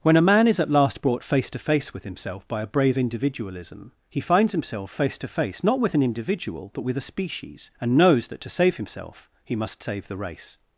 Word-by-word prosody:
When 160 0 +7
a - - +7
man 205 +6 +7
is 220 -5 +3
at 155 -2 +1
last 145 -1 +3
brought 125 -3 0
face 135 -3 +1
to 125 - -7
face 150 0 0
with - - -12
himself 95 0 -9
by 110 -2 -4
a 110 - -6
brave 135 -2 +2
Individualism, 115 -7 -4 0.2
he 140 - -4
finds 200 +8 +4
himself 110 - -5
face - - -1
to - - -7
face, 95 - -3
not 235 +7 +2
with 215 -5 +1
an 145 -3 +4
individual, 115 - -4
but - - -7
with 125 +2 -3
a - - -2
species, 185 +6 -7
and 120 +2 +2
knows 165 -9 +6
that - - -11
to - - -8
save 180 0 +3
himself, 105 -4 -11
he 120 - -4
must 110 0 -5
save 100 -2 -6
the 100 - -8
race. 95 -4 -9
135 Hz, 230 wpm, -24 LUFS, 110-170 Hz, 0.2 s, When